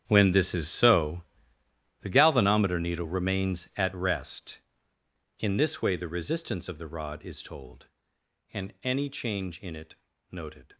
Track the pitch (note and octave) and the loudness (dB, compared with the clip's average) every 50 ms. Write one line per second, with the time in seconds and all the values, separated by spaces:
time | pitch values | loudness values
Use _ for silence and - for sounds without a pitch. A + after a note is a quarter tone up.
0 | _ _ G#2+ G2+ G2+ F#2+ F2 F#2+ F2 - - F2 D#2 - - - - A#2+ G#2 F2 | _ _ 6 8 8 8 6 4 4 4 0 -2 -2 -2 0 4 6 6 6 6
1 | D#2 D2+ E2+ F2 - _ _ _ _ _ _ _ _ _ _ _ _ _ _ _ | 4 0 -6 -8 -12 _ _ _ _ _ _ _ _ _ _ _ _ _ _ _
2 | - G2+ F2+ C3 D3+ D#3+ C#3+ C3 G2+ G2 G#2 G#2+ G#2 F2+ F2+ E2+ E2+ F2 F2 E2 | -10 0 4 4 4 6 4 4 4 4 4 4 2 2 0 -2 -2 -2 -2 -4
3 | E2+ D#2 F2 F#2 F2+ F#2+ F#2+ F#2+ F#2+ F#2+ F#2 E2+ - - _ - F#2+ F#2 F#2 F2+ | -4 -4 -2 -2 0 0 0 0 0 -2 -2 -4 -8 -8 _ -2 -2 -2 -2 -2
4 | F2+ F#2 E2+ C#2+ C2+ - - - _ - - - _ _ _ _ _ _ _ _ | -2 -2 -2 -2 -4 -10 -14 -14 _ -16 -18 -18 _ _ _ _ _ _ _ _
5 | _ _ _ _ _ _ _ _ - G#2 G2 G#2 D3+ D#3 - - - G2+ F#2 E2 | _ _ _ _ _ _ _ _ -2 0 2 0 0 -2 -2 -2 0 0 0 -2
6 | F2 E2 D#2+ F2 E2+ - D#3+ E3 - - A2 F2+ - - E2+ D2+ E2 D2+ E2 D#2+ | -4 -6 -4 -6 -4 -2 -4 -4 -2 -4 -6 -4 -4 -8 -8 -8 -10 -8 -8 -8
7 | D#2 D2+ D2+ D2 - F2+ D#2+ - - - E2 C#2+ C2+ B1 C2 C2+ - _ _ _ | -6 -6 -8 -10 -10 -12 -12 -12 -12 -12 -12 -12 -12 -14 -16 -20 -20 _ _ _
8 | _ _ _ _ _ _ _ _ _ _ - G2+ F#2+ G2 - _ - B2+ B2+ C#3 | _ _ _ _ _ _ _ _ _ _ -8 -8 -8 -8 -12 _ -4 -4 -2 -2
9 | C#3+ C#3+ C#3 - - A#2+ G#2 G2 F#2+ F2+ E2 - - F2+ D#2+ D#2 D#2 _ - _ | -4 -4 -6 -6 -6 -4 -4 -2 -4 -6 -8 -8 -10 -10 -8 -10 -12 _ -20 _
10 | _ _ _ _ _ _ - F2 D#2+ D2+ - - - _ - | _ _ _ _ _ _ -10 -10 -10 -10 -12 -16 -20 _ -20